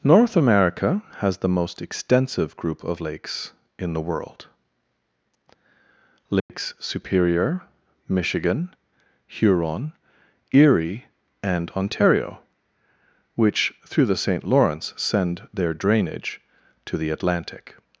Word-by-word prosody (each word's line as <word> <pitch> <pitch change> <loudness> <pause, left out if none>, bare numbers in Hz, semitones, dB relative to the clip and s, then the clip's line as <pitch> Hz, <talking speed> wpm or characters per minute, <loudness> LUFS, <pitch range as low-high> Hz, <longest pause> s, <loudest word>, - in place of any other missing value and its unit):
North 215 - +7
America 120 - +3
has 100 -2 0
the 95 - -1
most 90 -1 -1
extensive 130 +1 0
group 80 -2 -5
of 85 - -4
lakes 80 -2 -7 0.2
in 90 -2 -5
the 80 - -2
world 80 0 -7 1.8
Lakes - - -3
Superior, 90 - 0 0.5
Michigan, 140 - -1 0.5
Huron, 95 - 0 0.6
Erie, 125 - +5 0.4
and 90 -3 -1
Ontario, 95 +1 +2 1.0
which 110 -3 +2
through - - +2
the - - +1
Saint - - -1
Lawrence 75 +1 +2
send 90 -4 -1
their 85 -5 -1
drainage 105 +6 -1 0.4
to - - -4
the 80 0 -3
Atlantic. 85 +2 -4
95 Hz, 100 wpm, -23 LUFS, 85-125 Hz, 1.8 s, North